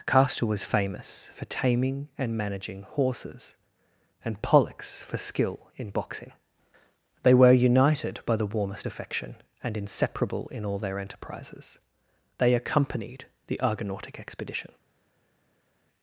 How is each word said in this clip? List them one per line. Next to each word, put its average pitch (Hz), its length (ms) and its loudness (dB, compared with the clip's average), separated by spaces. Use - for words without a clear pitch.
Castor 131 400 4
was 107 160 -2
famous - 720 -4
for - 100 -10
taming 131 720 -2
and 117 180 -2
managing 101 480 -6
horses, - 720 -4
and 113 160 -4
Pollux - 600 4
for - 160 -6
skill - 580 -2
in 104 160 -8
boxing. - 420 -6
They 127 120 8
were 127 180 10
united 127 720 4
by 117 100 2
the 107 120 0
warmest 101 400 -4
affection 113 500 -8
and 110 140 -4
inseparable 101 760 -2
in 107 160 -8
all 101 140 -2
their 98 200 -4
enterprises. - 800 -12
They 123 160 4
accompanied 123 720 -2
the 117 140 -4
Argonautic 104 580 -4
expedition. - 520 -10